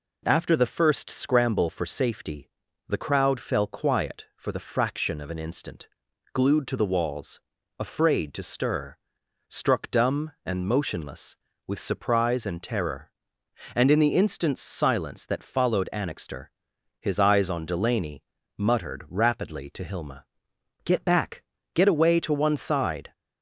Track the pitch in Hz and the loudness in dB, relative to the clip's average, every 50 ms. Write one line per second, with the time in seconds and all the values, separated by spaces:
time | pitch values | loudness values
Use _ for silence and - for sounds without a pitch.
0 | _ _ _ _ - 95 123 165 - - 170 127 123 - - - 170 156 147 - | _ _ _ _ 0 2 2 2 4 2 4 4 4 0 2 2 2 2 2 0
1 | - - - - - - 127 123 120 117 107 90 87 80 - - 87 - - - | -4 -8 -8 -8 -2 2 4 4 4 4 2 2 2 0 0 -4 -4 -4 0 0
2 | 87 - 110 - - - 76 71 - _ _ _ _ _ _ _ _ - 101 - | 0 0 0 -4 -6 -8 -8 -8 -12 _ _ _ _ _ _ _ _ -4 -4 -4
3 | - - 147 139 135 139 135 127 - - 131 110 104 - - - - 143 131 107 | 0 0 2 2 4 2 2 0 -2 0 2 2 2 0 -4 -2 0 0 2 2
4 | 78 69 - - - _ _ _ - 110 - 87 - - - 131 120 107 _ - | 0 -2 -6 -12 -18 _ _ _ -8 -6 -6 -6 -8 -4 -2 -2 -2 -2 _ -6
5 | - - 82 73 73 71 82 80 80 80 82 - - 76 73 - - _ _ _ | -4 -4 -4 -4 -6 -6 -6 -6 -6 -6 -6 -8 -10 -10 -14 -14 -20 _ _ _
6 | _ _ _ _ _ _ _ 131 127 139 147 156 139 - 139 104 110 92 92 90 | _ _ _ _ _ _ _ 2 4 4 4 2 0 -2 -2 -2 0 2 2 0
7 | 82 76 71 73 69 - - - _ _ _ _ _ _ _ - 107 - - - | 0 0 -4 -6 -8 -10 -12 -12 _ _ _ _ _ _ _ -10 -10 -8 0 2
8 | 160 160 147 104 80 73 - - 92 - - - 135 120 98 78 69 69 71 _ | 2 4 4 2 -2 -4 -6 -8 -8 -8 -6 -4 -4 -2 -2 -4 -6 -8 -16 _
9 | _ _ _ _ _ _ _ _ _ _ - - - - 131 - - _ - 117 | _ _ _ _ _ _ _ _ _ _ -10 -2 2 2 2 2 0 _ 0 2
10 | 120 131 139 147 156 156 _ _ _ 85 92 92 90 95 117 143 143 - - 90 | 2 2 0 -2 -4 -6 _ _ _ -4 -4 -2 0 2 2 2 0 0 -4 -6
11 | 76 71 76 - - - - _ _ _ _ _ _ - 101 - - - 104 _ | -6 -8 -10 -10 -12 -12 -12 _ _ _ _ _ _ -8 -8 -6 -4 -6 -6 _
12 | - - 117 117 117 120 123 127 - 104 85 87 - - 117 104 90 80 67 67 | 0 0 2 2 2 2 0 0 -2 -4 -4 -6 -6 -4 -2 -2 -2 -2 -4 -6
13 | 78 _ _ _ _ _ _ _ _ _ _ _ - - - 117 127 135 147 151 | -10 _ _ _ _ _ _ _ _ _ _ _ -20 -6 0 2 4 6 6 6
14 | 151 147 107 165 202 208 - - 175 156 131 - - - - - 151 131 123 101 | 4 4 4 2 2 2 0 0 0 0 0 -2 -6 -8 -2 0 2 2 2 0
15 | 82 76 - - - _ 98 - - - - 131 127 123 113 98 92 - - 104 | -2 -4 -8 -12 -6 _ -6 -6 -6 -4 0 0 2 2 2 0 0 -2 -4 -6
16 | 101 90 78 - - - - 65 67 _ _ _ _ _ _ _ _ _ _ _ | -4 -4 -6 -8 -8 -8 -8 -10 -10 _ _ _ _ _ _ _ _ _ _ _
17 | - 101 90 101 98 101 104 101 98 85 90 82 80 80 87 85 104 117 123 110 | -2 -2 2 4 6 6 6 4 4 2 -2 -4 -2 -2 -2 0 2 2 0 0
18 | 85 76 73 71 _ _ _ _ _ _ _ - 101 110 120 113 92 73 67 65 | -2 -4 -8 -12 _ _ _ _ _ _ _ -2 0 0 0 0 -2 -6 -10 -10
19 | - 73 82 95 113 120 117 - 95 - 80 73 69 71 _ - 90 78 98 90 | -10 -6 0 2 2 2 2 -2 -8 -8 -8 -10 -10 -10 _ -10 -8 -6 -6 -6
20 | 78 71 67 69 _ _ _ _ _ _ _ _ _ _ _ _ _ - 180 - | -6 -8 -10 -14 _ _ _ _ _ _ _ _ _ _ _ _ _ -2 -2 0
21 | _ 180 175 170 101 - - - _ _ _ _ _ _ _ - 190 196 170 143 | _ 0 0 0 0 -2 -10 -20 _ _ _ _ _ _ _ 2 4 4 4 4
22 | 160 170 170 170 - - 151 143 147 151 151 139 - - 156 139 123 90 78 73 | 4 4 4 2 2 0 0 2 2 0 0 0 0 0 0 0 0 -2 -2 -6
23 | 76 - _ _ _ _ _ _ | -10 -14 _ _ _ _ _ _